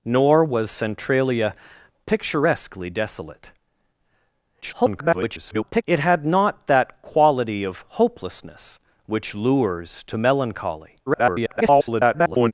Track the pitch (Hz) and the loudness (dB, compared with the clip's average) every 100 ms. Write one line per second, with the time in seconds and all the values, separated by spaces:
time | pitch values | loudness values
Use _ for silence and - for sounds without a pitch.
0 | 113 127 139 156 160 117 110 - 110 104 | 0 2 6 4 4 0 -4 -6 -6 -6
1 | - 131 131 120 107 - - - _ _ | -2 0 0 0 -2 -4 -20 -20 _ _
2 | - 214 - 156 160 139 - 98 90 90 | -4 -2 -2 0 0 -2 -6 -12 -8 -6
3 | 107 - 80 - - _ _ _ _ _ | -6 -8 -14 -16 -20 _ _ _ _ _
4 | _ _ _ _ _ _ - - 240 - | _ _ _ _ _ _ -16 0 0 2
5 | 143 180 185 - - 110 - 233 - 170 | 0 0 -2 -6 -6 -6 -2 -4 0 0
6 | 160 175 147 185 202 - - 135 120 _ | 2 2 2 0 0 -4 2 2 2 _
7 | - 156 151 127 113 104 98 90 - - | -4 4 4 4 -2 -2 -4 -6 -14 0
8 | 233 240 90 - - 76 - - _ _ | 0 0 -12 -12 -20 -20 -20 -20 _ _
9 | - 110 - 104 117 139 107 85 85 - | -6 -6 -4 -4 0 2 0 -4 -10 -16
10 | - 110 120 139 123 98 92 78 80 _ | -10 0 2 2 -2 -6 -8 -8 -16 _
11 | - 147 - 101 113 - 226 143 - 113 | -4 0 0 0 -4 -2 4 4 2 2
12 | 120 139 170 123 117 | 2 2 0 2 2